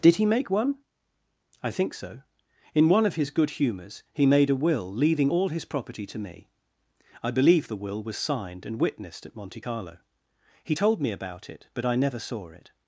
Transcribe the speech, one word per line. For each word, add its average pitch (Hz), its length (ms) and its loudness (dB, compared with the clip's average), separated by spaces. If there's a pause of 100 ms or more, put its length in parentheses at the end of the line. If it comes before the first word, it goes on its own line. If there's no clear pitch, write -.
"Did 170 140 8
he 214 100 0
make 220 240 0
one?" 233 260 0 (880)
"I 117 80 -2
think 185 220 -2
so. 98 280 -12 (520)
In 156 160 6
one 214 160 6
of 214 100 0
his 147 140 -2
good 151 220 0
humours 101 600 -4
he 143 140 2
made 139 240 4
a 139 60 2
will 127 360 -2
leaving 139 380 2
all 175 220 0
his 156 160 -6
property 117 420 -6
to - 120 -10
me. 87 300 -10 (760)
I 117 80 -2
believe 143 360 4
the 110 100 -6
will 101 260 -6
was 107 140 -8
signed 92 480 -6
and 117 160 -6
witnessed 101 460 -6
at - 80 -18
Monte 104 260 -12
Carlo. 104 400 -8 (640)
He 156 140 -4
told 208 260 2
me 135 120 0
about 92 380 -10
it, - 240 -18
but 123 120 -4
I 123 100 2
never 131 240 0
saw 101 300 -8
it." 82 220 -20 (160)